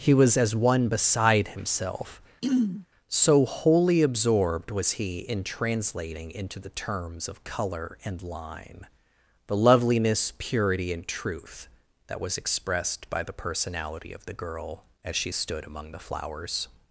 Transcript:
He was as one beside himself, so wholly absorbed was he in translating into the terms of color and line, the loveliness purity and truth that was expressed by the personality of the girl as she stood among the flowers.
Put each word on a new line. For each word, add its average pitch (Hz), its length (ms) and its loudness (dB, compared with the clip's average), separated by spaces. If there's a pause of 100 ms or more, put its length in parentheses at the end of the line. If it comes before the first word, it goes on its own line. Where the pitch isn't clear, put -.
He 143 140 6
was 131 200 8
as 113 200 2
one 123 320 4
beside 110 600 4
himself, - 720 -6 (840)
so 143 340 6
wholly 170 600 4
absorbed 110 680 2
was 101 320 -2
he 90 200 -4
in 107 220 -4
translating 87 880 -4
into 92 300 -8
the 95 100 -12
terms 85 580 -6
of - 160 -12
color 87 640 -6
and 92 160 -6
line, 85 640 -12 (600)
the 104 100 0
loveliness 117 800 6
purity 92 560 0
and 85 140 -8
truth - 640 -8 (360)
that 92 160 -8
was 92 160 -4
expressed - 720 -4
by 85 140 -4
the - 100 -8
personality 82 800 -6
of - 140 -14
the - 60 -10
girl 80 520 -10 (180)
as 82 120 -6
she - 160 -4
stood 78 360 -6
among 78 260 -12
the - 80 -14
flowers. 78 680 -8 (240)